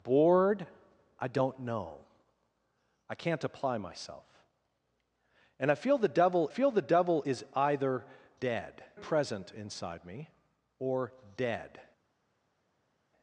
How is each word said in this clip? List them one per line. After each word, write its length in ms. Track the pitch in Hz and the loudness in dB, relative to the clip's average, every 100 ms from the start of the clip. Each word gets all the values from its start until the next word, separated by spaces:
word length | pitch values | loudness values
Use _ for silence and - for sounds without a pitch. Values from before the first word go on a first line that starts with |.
"Bored, 640 | 117 135 160 180 190 208 175 - _ _ _ _ | 4 6 8 6 4 0 -6 -16 _ _ _ _
I 80 | 131 | -2
don't 320 | 135 131 131 | 0 0 -2
know. 460 | 123 113 85 71 - _ _ _ _ _ _ _ _ _ - | -6 -4 -6 -12 -20 _ _ _ _ _ _ _ _ _ -14
I 60 | |
can't 280 | - 165 160 | -6 -4 -2
apply 340 | 131 - 135 117 | -4 -4 -2 -2
myself. 480 | 90 - - - _ _ _ _ _ _ _ _ _ _ _ _ _ _ | -6 -12 -16 -16 _ _ _ _ _ _ _ _ _ _ _ _ _ _
And 100 | 135 | 0
I 60 | |
feel 220 | 143 254 277 | 2 2 2
the 100 | 202 | 4
devil 420 | 127 180 180 151 | 4 4 4 0
feel 220 | - 277 | 2 2
the 100 | 214 | 2
devil 420 | 127 170 180 160 | 2 2 4 0
is 200 | 143 123 - | 0 -4 -4
either 520 | 135 143 147 135 127 - - - _ | -2 0 0 -2 -2 -8 -20 -20 _
dead 500 | 127 110 78 - - - | -4 -4 -8 -16 -20 -18
present 560 | - 156 139 107 92 | -2 -2 0 -6 -10
inside 520 | 113 104 - 92 85 | -14 -12 -10 -10 -10
me, 240 | 87 107 156 _ _ _ _ _ | -14 -14 -16 _ _ _ _ _
or 340 | 131 131 127 - 104 98 | -4 -2 -4 -10 -18 -4
dead." 500 | 123 101 76 - - _ _ _ _ _ _ _ _ _ _ _ _ _ | -4 -4 -8 -18 -20 _ _ _ _ _ _ _ _ _ _ _ _ _